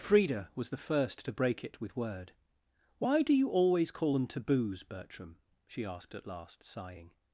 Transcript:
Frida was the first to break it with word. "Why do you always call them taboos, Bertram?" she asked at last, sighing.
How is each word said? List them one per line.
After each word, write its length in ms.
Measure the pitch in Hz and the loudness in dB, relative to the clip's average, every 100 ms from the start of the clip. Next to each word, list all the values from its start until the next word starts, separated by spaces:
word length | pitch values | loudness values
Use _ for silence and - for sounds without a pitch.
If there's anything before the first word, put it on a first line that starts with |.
Frida 480 | - 208 180 110 95 | 6 6 6 -2 -4
was 160 | - 120 | -6 -6
the 60 | - | -6
first 460 | - 151 127 - | -2 0 0 -4
to 80 | - | -8
break 320 | 107 127 120 | 0 0 0
it 160 | - - | -6 -10
with 160 | 107 | -8
word. 380 | - 113 95 90 _ _ _ _ _ _ _ | -6 -6 -6 -12 _ _ _ _ _ _ _
"Why 240 | 240 302 | 2 2
do 120 | 311 | 4
you 160 | 277 269 | 4 4
always 420 | 180 180 180 165 | 4 4 4 2
call 240 | - 156 | 0 2
them 120 | 139 127 | 2 0
taboos, 560 | 139 110 135 110 92 | -4 0 2 2 -4
Bertram?" 560 | - 95 - - 85 82 _ _ _ | -10 -14 -12 -14 -16 -18 _ _ _
she 180 | - 104 | -8 -8
asked 300 | 87 - - | -8 -12 -14
at 100 | - | -12
last, 380 | 87 85 - | -12 -12 -18
sighing. 500 | - - 92 85 85 _ _ | -14 -12 -12 -14 -20 _ _